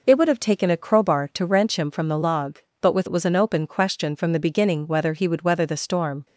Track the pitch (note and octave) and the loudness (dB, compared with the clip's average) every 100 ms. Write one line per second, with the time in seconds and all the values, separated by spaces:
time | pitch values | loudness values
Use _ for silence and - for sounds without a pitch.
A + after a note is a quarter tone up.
0 | - C4+ D#4+ C4 - G3+ F3+ E3+ - A3 | 6 4 4 2 0 0 0 -2 2 2
1 | F#3 D3 C#3+ - F3+ G3 G#3+ - D3 D#3+ | 4 0 -2 -6 0 2 2 -2 -4 -4
2 | D#3+ D3+ E3 D#3+ C#3 - _ _ F#3 F#3+ | -2 -2 0 -2 -4 -10 _ _ 0 2
3 | - F3 F3 F3+ A3 D#3+ D#3 - F#3+ - | -2 -2 0 0 0 -2 -4 -2 -2 -2
4 | D#3 D3 E3+ E3 E3 D#3 G#3 D#3 D3+ D#3 | -6 -2 -2 0 0 0 0 0 -2 -2
5 | D#3+ D#3 F3+ D#3+ F3 E3+ D#3+ D3 - F3+ | -2 -2 -2 -2 -2 0 -2 -4 -4 -2
6 | D#3+ C#3 - | -2 -6 -12